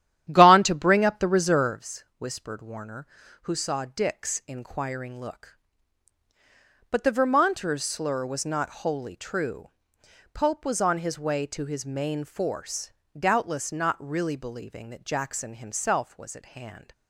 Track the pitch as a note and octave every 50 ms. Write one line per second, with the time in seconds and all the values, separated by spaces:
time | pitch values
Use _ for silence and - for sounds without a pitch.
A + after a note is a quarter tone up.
0 | _ _ _ _ _ - D3+ F3+ F3+ F3+ F#3 G3 G3 - E3+ D3 - F3 G3 G#3
1 | G#3+ G#3 - - G3 F3+ F#3+ F#3 E3 F3 E3+ D3 C3 A#2+ G#2+ A2 - - - -
2 | - _ _ _ B2 B2+ - - _ A2+ A2 G#2 A2+ A2 A2+ A2 G#2+ G#2+ A2 B2
3 | C#3+ _ - - - - - _ _ - E3+ D#3+ - - D3 C3+ C3 B2+ _ -
4 | G#3 D3+ - _ - - - - _ - C3 B2+ A#2 - - D3 C#3 C3 C3 C3
5 | B2+ B2 B2 B2 B2 A2+ - _ - - _ _ _ _ _ _ _ _ _ _
6 | _ _ _ _ _ _ _ _ _ _ _ _ _ _ _ _ _ _ - A#3
7 | - C4+ A3 B3 C4 B3+ B3+ C#4+ E4 G4 F#4+ - - E3+ D3+ C#3+ - - - -
8 | D#3 D3 C3+ C3 C3 B2+ C3+ C3+ - D#3 D#3 D3+ C#3+ - - - - E3 D3+ C#3
9 | B2 A2+ F2 _ - - - F#3+ D#3+ B2 - - - - _ _ _ _ _ _
10 | _ _ - - _ _ _ - D4 D4+ D#4 _ - C#4 B3 - G#3 F3+ E3+ E3+
11 | E3 E3+ D#3 D3+ D3 D3+ D3 C#3+ C#3+ C#3 - - D3 C#3+ D3 C3+ - C#3 C3+ C3+
12 | C#3+ D3+ D3+ D3 D3 - - - F#3+ D#3 G#2+ - - - - - - - _ _
13 | _ _ _ D3 E3 F#3 G#3 A#3 - - D#3+ C#3 - - D#3+ D#3 E3 E3 - -
14 | C#3 C#3 D3+ E3+ F3 E3 D3 C3 C3+ B2 A#2 A#2+ A2+ G#2+ - A#2 A2+ A#2 A#2+ -
15 | _ - D3+ C3+ C3+ - - - - A2+ A#2 A2+ B2 G#2 G#2 - - A3+ G3 D3
16 | A#2 _ - - - A2 - - - - - C3 B2 A2+ - - - - _ _
17 | _